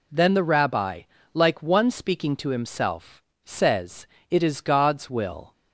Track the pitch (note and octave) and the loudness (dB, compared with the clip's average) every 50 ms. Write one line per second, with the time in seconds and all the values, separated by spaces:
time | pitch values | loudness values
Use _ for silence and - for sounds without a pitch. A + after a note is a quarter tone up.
0 | _ _ D3 D3+ E3+ F#3 G3 G3 F3 D#3 D#3 D3 D3 C3 B2+ A2 G2 F#2+ F2+ E2+ | _ _ 0 2 2 4 4 2 2 2 2 2 2 2 0 -2 -4 -4 -6 -10
1 | F2 _ _ _ _ _ _ D#3+ E3 E3 D#3+ - D3+ D#3 F3+ G#3 A3+ B3 - - | -16 _ _ _ _ _ _ 2 2 2 2 -2 -2 2 2 2 2 2 -2 -4
2 | - - F3+ - - D3+ C#3+ - - C#3+ C3 A#2+ A#2+ - - - A#2+ G2 E2 E2 | -4 -4 -4 -2 -2 -4 -4 -2 -4 -4 -4 -4 -6 -8 -4 -4 -4 -4 -4 -6
3 | - - - _ _ _ _ _ _ - - - G3 D3+ A2+ F#2+ F2+ F2 - - | -12 -20 -20 _ _ _ _ _ _ -18 -4 0 2 2 2 0 -4 -10 -16 -20
4 | - _ _ _ _ _ F3 F3 E3+ D#3+ C#3+ - _ - C#3+ C#3 C#3+ D3 D3 C#3 | -20 _ _ _ _ _ 0 2 2 0 -2 -4 _ 0 2 2 2 2 0 -2
5 | - - B2+ A#2 G#2 F2+ E2 D#2 - - _ _ _ _ | -10 -6 -4 -4 -4 -4 -8 -12 -16 -20 _ _ _ _